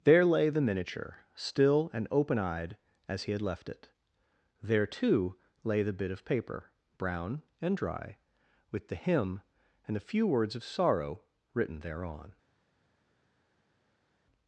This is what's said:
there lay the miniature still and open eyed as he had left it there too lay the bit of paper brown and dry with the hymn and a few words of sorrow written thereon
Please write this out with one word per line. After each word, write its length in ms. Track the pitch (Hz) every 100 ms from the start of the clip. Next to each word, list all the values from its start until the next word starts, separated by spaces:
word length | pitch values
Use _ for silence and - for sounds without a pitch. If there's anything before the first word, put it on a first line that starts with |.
there 220 | - 170
lay 240 | 180 156 156
the 120 | 151
miniature 580 | 131 95 90 - - - _
still 560 | - - - 139 143 165
and 140 | 113 104
open 280 | 143 151 123
eyed 400 | 92 82 85 104 _ _ -
as 160 | 98
he 100 | -
had 80 | 104
left 260 | 101 87 -
it 220 | - - _ _ _ _ _ _ _
there 240 | 104 107 104
too 500 | - 247 135 90 - _ _
lay 180 | 113 107
the 100 | 104
bit 180 | 95 95
of 140 | 92
paper 480 | - 131 - - - _ _ _
brown 440 | 92 87 87 143 _ _
and 160 | 165 196
dry 420 | 90 82 - - _ _ _ _ _
with 160 | 104 -
the 80 | 95
hymn 460 | - 165 95 95 _ _ _ _ -
and 120 | 107
a 20 |
few 240 | - 214 220
words 300 | 127 107 120
of 80 |
sorrow 600 | - - 175 95 73 80 _ _ _
written 260 | 120 - 78
thereon 520 | 82 80 87 76 76 - _ _ _ _ _ _ _ _ _ _ _ _ _ _ _ _ _ _ _ _